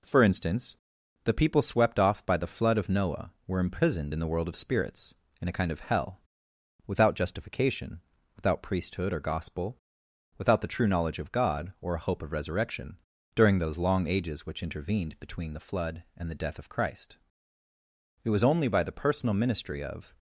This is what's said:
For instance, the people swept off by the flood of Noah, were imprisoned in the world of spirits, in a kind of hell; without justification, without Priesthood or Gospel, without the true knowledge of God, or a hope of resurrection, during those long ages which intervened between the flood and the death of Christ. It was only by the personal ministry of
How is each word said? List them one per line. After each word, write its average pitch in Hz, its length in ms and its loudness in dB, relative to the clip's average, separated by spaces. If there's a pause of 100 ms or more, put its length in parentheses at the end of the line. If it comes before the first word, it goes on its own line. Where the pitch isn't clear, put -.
For 135 200 6
instance, 95 540 2 (460)
the 113 100 0
people 156 280 4
swept - 380 2
off 101 260 4
by 92 120 2
the 85 100 -2
flood 113 300 2
of 98 120 0
Noah, 90 420 0 (160)
were 92 120 0
imprisoned 90 540 0
in 78 80 -2
the 82 80 0
world 82 200 0
of - 80 -6
spirits, - 580 -4 (280)
in 87 60 -4
a 87 60 -4
kind 87 180 -2
of 73 100 -6
hell; - 400 -4 (680)
without 101 280 4
justification, - 840 -4 (360)
without 90 260 0
Priesthood 92 500 -4
or 78 80 -4
Gospel, 80 580 -4 (600)
without - 240 4
the 95 60 -4
true 117 200 0
knowledge 85 320 0
of - 140 -10
God, 92 480 -2
or 87 140 -2
a 80 40 -6
hope 90 220 -4
of 73 100 -8
resurrection, 80 680 -4 (380)
during 101 240 6
those 80 180 -2
long 90 300 2
ages 85 380 -2
which - 180 -8
intervened 80 560 -4
between 80 340 -8
the 76 60 -10
flood 82 440 -6 (120)
and 82 140 -6
the 78 60 -6
death 76 240 -6
of - 100 -16
Christ. - 480 -6 (1040)
It 113 60 0
was 104 140 4
only 147 240 4
by 95 160 2
the - 80 -4
personal 123 420 0
ministry 98 500 -2
of - 300 -12 (240)